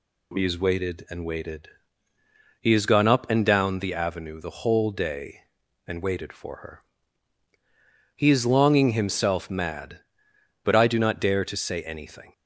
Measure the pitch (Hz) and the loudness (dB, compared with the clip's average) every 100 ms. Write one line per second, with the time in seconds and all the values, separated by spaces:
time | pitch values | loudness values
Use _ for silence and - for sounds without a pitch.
0 | _ _ _ 95 92 87 95 92 90 82 | _ _ _ -4 -2 0 0 0 -4 -8
1 | 78 87 82 80 80 78 - _ _ _ | -12 -8 -6 -6 -8 -12 -16 _ _ _
2 | _ _ _ _ _ _ 113 110 101 104 | _ _ _ _ _ _ 2 2 4 4
3 | 107 127 - 113 107 101 95 92 95 85 | 6 4 2 0 4 4 2 -2 -6 -4
4 | 85 82 80 80 82 - 117 113 107 98 | -6 -6 -12 -12 -12 -6 0 0 0 -4
5 | 85 71 71 - _ _ _ _ - 85 | -6 -6 -10 -16 _ _ _ _ -12 -6
6 | 95 92 78 - 80 67 - - _ _ | -4 -6 -8 -14 -14 -14 -16 -20 _ _
7 | _ _ _ _ _ _ _ _ _ _ | _ _ _ _ _ _ _ _ _ _
8 | _ _ 143 135 120 131 143 147 135 113 | _ _ 2 4 4 4 6 6 4 2
9 | 101 - 104 92 - 92 85 76 71 - | -2 0 0 0 -4 -4 -4 -6 -14 -20
10 | _ _ _ _ _ _ - 110 117 117 | _ _ _ _ _ _ 0 4 4 2
11 | 110 101 101 98 92 98 - 87 80 80 | 0 0 0 0 -2 -6 -6 -8 -8 -12
12 | 73 - - _ | -14 -18 -20 _